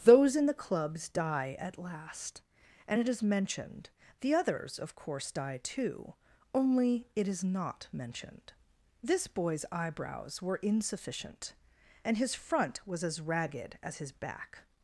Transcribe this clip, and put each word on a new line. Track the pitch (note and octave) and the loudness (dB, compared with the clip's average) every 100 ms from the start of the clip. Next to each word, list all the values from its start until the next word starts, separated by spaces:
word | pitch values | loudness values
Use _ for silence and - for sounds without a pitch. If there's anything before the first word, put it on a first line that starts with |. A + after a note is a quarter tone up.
Those | A#3 B3 C#4 | 12 12 10
in | D4 C#4+ | 6 2
the | |
clubs | D4 - F3 D3+ D#3+ - | 0 -2 0 0 -6 -4
die | F3 D#3+ D3+ C3+ C3+ | -2 0 -2 -4 -6
at | F3+ - | -8 -8
last, | F3+ D#3+ D#3 - - - _ _ - - - | -10 -10 -12 -12 -12 -14 _ _ -20 -20 -2
and | G#3+ | 0
it | A#3+ | 0
is | A#3+ | 0
mentioned; | G#3 G3+ G3 - - - - _ - _ | 2 2 0 -4 -8 -14 -18 _ -20 _
the | C4 | 2
others | D#4+ F4+ D3+ - - | 2 2 -2 -6 -8
of | D#3+ - | -10 -10
course | - C#3+ - | -8 -6 -6
die, | - C3+ C3 | -6 -6 -6
too, | - - A3+ - - - _ _ _ | -8 -2 -4 -4 -14 -18 _ _ _
only | C4 C4 B3+ B3 A#3+ - - | 2 4 4 4 2 -2 -2
it | G3 | 0
is | F3+ | 0
not | F#3 F#3+ D#3+ - - | 0 0 -2 -6 -10
mentioned. | C#3 A#2+ - - - - _ _ _ _ _ | -8 -8 -10 -12 -16 -20 _ _ _ _ _
This | A#3+ F#4 - | 0 0 0
boy's | - E3+ D#3 - | -2 0 -2 -4
eyebrows | F3 E3 D#3 C#3 - - - | -4 -4 -6 -8 -8 -10 -6
were | F3+ F#3+ | -4 -2
insufficient, | G#3 A3 - F#3+ - - - - - - _ _ - - | 2 2 0 -6 -8 -10 -12 -12 -14 -16 _ _ -20 -8
and | - A3 | -2 0
his | C4 | 0
front | - - D#4+ D#3+ - - | -2 0 0 0 -4 -8
was | F3 | -4
as | E3+ D#3 | -4 -4
ragged | D#3 E3 D#3+ C3+ - - | -2 0 -2 -6 -12 -10
as | - - | -12 -8
his | C#3 | -12
back. | - C3+ - - - - _ | -8 -10 -10 -12 -16 -20 _